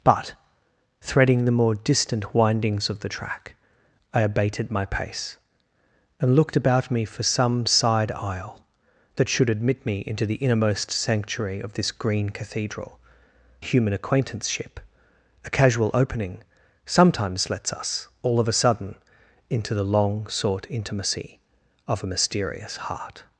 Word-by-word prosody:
But, - - +4 0.7
threading 130 -2 +4
the 125 - +3
more 115 -2 +3
distant 110 -2 0
windings 110 -2 +2
of 105 -1 -6
the - - -6
track, - - -9 0.6
I 120 - +3
abated 105 +1 -1
my 100 -2 -1
pace, - - -6 0.8
and 130 0 +4
looked 155 +1 +4
about 130 -3 +3
me 115 -3 0
for 115 +4 -9
some 120 +1 +2
side 110 -1 +4
aisle, 95 -3 -8 0.6
that - - +2
should 130 - +3
admit 120 +4 -1
me 100 -4 -2
into 110 0 -2
the 110 +1 -2
innermost 110 -5 +1
sanctuary 105 -2 -2
of 100 +1 -10
this 105 -1 -1
green 105 -2 -2
cathedral, 105 0 -8 0.6
human 110 - +1
acquaintanceship, 135 +5 -2 0.7
a - - -9
casual 120 -5 +4
opening 115 -7 -1 0.4
sometimes 105 - +4
lets - - -3
us, - - -4
all 120 -1 +1
of 120 - +2
a 115 - +1
sudden, 110 -4 +2 0.5
into 115 -3 -3
the 100 -2 -1
long 105 +1 +1
sought 100 -3 -2
intimacy 100 -4 -4 0.5
of - - -2
a - - -5
mysterious - - -2
heart. - - -9
110 Hz, 140 wpm, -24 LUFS, 105-120 Hz, 0.8 s, But